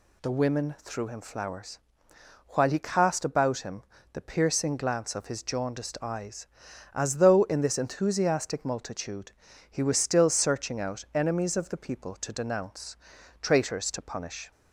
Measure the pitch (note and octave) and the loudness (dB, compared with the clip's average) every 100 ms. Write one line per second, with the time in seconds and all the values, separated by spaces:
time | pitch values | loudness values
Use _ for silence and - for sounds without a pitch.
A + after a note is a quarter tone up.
0 | _ _ B2+ C3 C#3+ D3 D3 D3 - - | _ _ -4 2 2 2 -2 -8 -8 -6
1 | A#2 A#2 - A2+ G2 F#2 - - _ _ | -4 -6 -10 -6 -6 -8 -14 -20 _ _
2 | _ - - - _ - C#3 D3+ - - | _ -20 -20 -20 _ 4 4 2 0 4
3 | F3+ - D3+ C#3+ C3+ C3 G#2 G2 _ - | 4 4 0 2 2 0 -6 -10 _ -20
4 | _ - - - D#3+ - D#3+ C#3+ C3 A#2 | _ -14 -6 0 2 2 -2 -2 -2 -2
5 | A2 G#2 - A2+ - B2+ B2+ A#2+ - - | -6 -10 -8 -8 -4 -4 -4 -6 -12 -10
6 | A#2 A2+ G#2 - - _ - - - - | -8 -8 -8 -14 -18 _ -20 -20 -10 -2
7 | C#3 C#3+ F#3 F#3+ - D3 C#3+ - C3 - | -2 6 8 8 4 2 0 0 -4 -2
8 | G3 G3 F3+ D#3 - D3+ C3+ A#2+ - - | -2 2 0 0 -2 -6 -4 -6 -8 -10
9 | - G2+ G2 _ - - - - C#3 C3+ | -8 -10 -12 _ -20 -20 -12 -2 0 0
10 | - E3+ E3 - D3+ C#3 - A#2 G2 G#2 | 4 6 6 4 0 0 -2 -4 -6 -6
11 | - D3+ D#3 E3+ F3+ F#3 E3+ F3 - B2+ | -4 0 0 0 0 -2 -4 -10 -8 -8
12 | F#2 F#2+ - A2+ A#2 A2+ F#2+ - - - | -8 -10 -10 -6 -4 -4 -6 -12 -16 -18
13 | - - - _ - D3 - G2 - - | -20 -20 -20 _ 4 4 4 -4 -6 -8
14 | - G2 E2+ - - _ _ | -8 -8 -8 -12 -16 _ _